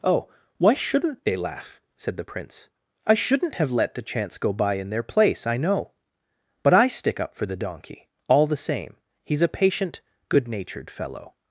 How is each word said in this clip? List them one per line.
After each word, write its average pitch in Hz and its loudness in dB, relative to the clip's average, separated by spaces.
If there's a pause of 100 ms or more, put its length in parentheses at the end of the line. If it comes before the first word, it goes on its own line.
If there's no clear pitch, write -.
"Oh, 185 0 (280)
why 196 6
shouldn't 277 -2
they 98 2
laugh?" 87 -8 (160)
said 98 -6
the 90 -8
prince. - -12 (360)
"I 220 6
shouldn't 262 0
have 139 0
let 117 0
the 123 -6
chance 107 -6
go 104 0
by 101 0
in 98 -4
their 110 -2
place, 202 2
I 117 0
know. 165 -2 (720)
But 143 6
I 220 6
stick - -4
up - -6
for 110 -4
the 95 -4
donkey, 90 -10 (180)
all 147 6
the 151 -2
same; 113 -6 (260)
he's 147 -2
a 170 4
patient, - -2 (280)
good 123 4
natured 95 -8
fellow." - -10 (160)